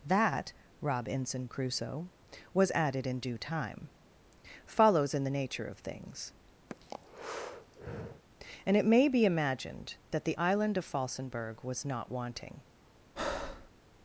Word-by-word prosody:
That'' 195 Hz, +8 st, +2 dB, 0.3 s
Rob 125 Hz, -5 st, -1 dB
inson 130 Hz, -1 st, -3 dB
Crusoe'' 135 Hz, +6 st, -4 dB, 0.5 s
was 190 Hz, 0 st, +6 dB
added 135 Hz, -4 st, +1 dB
in 130 Hz, -1 st, -2 dB
due 125 Hz, -2 st, -4 dB
time, 160 Hz, +5 st, -6 dB, 0.7 s
follows 175 Hz, -, +6 dB
in 140 Hz, -2 st, 0 dB
the -, -, 0 dB
nature 135 Hz, -1 st, -3 dB
of -, -, -10 dB
things; -, -, -10 dB, 2.3 s
and 195 Hz, +2 st, +5 dB
it 205 Hz, -, +3 dB
may 245 Hz, +6 st, +8 dB
be 245 Hz, -5 st, +6 dB
imagined 150 Hz, -, -1 dB
that 155 Hz, -, -2 dB
the 160 Hz, -1 st, -1 dB
'Island 195 Hz, +4 st, +2 dB
of 180 Hz, -, -2 dB
Falsenberg'' 125 Hz, -4 st, -5 dB
was 125 Hz, 0 st, -4 dB
not 135 Hz, -4 st, -5 dB
wanting. 120 Hz, -1 st, -7 dB
140 Hz, 120 wpm, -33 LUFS, 130-185 Hz, 2.3 s, may